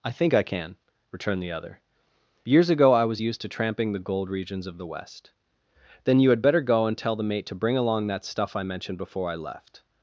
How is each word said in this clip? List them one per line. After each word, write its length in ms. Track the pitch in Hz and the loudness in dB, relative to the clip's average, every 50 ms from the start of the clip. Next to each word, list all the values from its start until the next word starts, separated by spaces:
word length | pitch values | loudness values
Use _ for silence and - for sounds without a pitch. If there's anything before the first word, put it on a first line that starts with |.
| - | -8
"I 80 | 117 | -8
think 220 | 117 - 170 165 139 | -2 0 2 4 4
I 80 | 107 | 4
can," 360 | 98 - - 90 80 80 95 _ _ _ _ _ _ _ | 2 2 -6 -6 -8 -10 -14 _ _ _ _ _ _ _
returned 320 | - 90 - 104 98 92 90 | -14 -6 -4 -2 -2 -2 -2
the 80 | 87 | -4
other. 280 | 85 80 85 85 - _ _ _ _ _ _ _ _ _ _ _ _ _ _ | -6 -8 -8 -12 -16 _ _ _ _ _ _ _ _ _ _ _ _ _ _
"Years 280 | 117 135 160 175 170 | 4 4 4 6 4
ago 200 | 160 147 143 135 | 4 6 6 6
I 140 | 123 117 117 | 6 4 2
was 160 | 113 113 110 | 0 -2 -2
used 220 | 113 113 113 - | -4 -4 -4 -6
to 80 | - 101 | -10 -12
tramping 420 | - - 113 110 110 - 113 107 | -4 -2 -2 -2 -2 -2 -2 -2
the 80 | 101 95 | -2 -4
gold 300 | 92 101 95 95 95 92 | -4 -4 -4 -4 -4 -4
regions 360 | 95 95 92 - 98 95 90 | -4 -6 -6 -6 -8 -8 -8
of 120 | 95 85 | -10 -12
the 100 | 87 90 | -12 -12
West." 460 | 82 78 76 90 - - - _ _ _ _ _ _ _ _ _ _ _ _ _ - - _ _ | -10 -10 -12 -12 -14 -20 -20 _ _ _ _ _ _ _ _ _ _ _ _ _ -20 -20 _ _
"Then 160 | 139 131 131 | 4 6 6
you 80 | 135 131 | 8 6
had 120 | 123 113 | 6 6
better 200 | 110 139 151 170 | 4 4 4 4
go 260 | 135 117 117 113 113 | 2 2 2 2 2
and 100 | 110 107 | 0 -2
tell 200 | - - 117 113 | -2 -4 -4 -4
the 80 | 107 107 | -2 -2
mate 220 | 104 104 104 95 | -4 -4 -4 -6
to 80 | - 101 | -8 -6
bring 220 | 92 107 113 127 | -4 -2 0 0
along 300 | 131 123 117 110 110 107 | 0 0 0 0 -2 -2
that 180 | 104 98 95 - | -4 -4 -6 -8
stuff 300 | - - - 104 - - | -8 -4 -4 -4 -4 -4
I 80 | 104 | -6
mentioned 360 | 95 95 92 87 - - 95 90 | -6 -6 -6 -8 -8 -10 -8 -10
before 300 | 95 - - 95 92 87 | -10 -8 -6 -6 -6 -4
I 60 | 82 | -6
left. 480 | 82 78 71 - - _ _ _ - _ _ _ _ | -8 -10 -12 -12 -14 _ _ _ -20 _ _ _ _